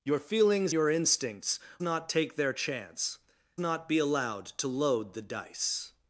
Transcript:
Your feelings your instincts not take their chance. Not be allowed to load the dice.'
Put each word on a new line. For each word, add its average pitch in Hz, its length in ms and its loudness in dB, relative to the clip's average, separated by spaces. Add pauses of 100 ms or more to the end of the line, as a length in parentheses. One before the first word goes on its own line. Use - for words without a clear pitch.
Your 143 160 0
feelings 202 540 4
your 156 180 2
instincts 139 680 0 (220)
not 165 280 -2
take 160 240 0
their 139 180 2
chance. - 680 -6 (420)
Not 165 260 -2
be 156 120 2
allowed 127 480 0 (120)
to - 80 -2
load 127 480 2
the 110 80 -8
dice.' - 720 -6 (160)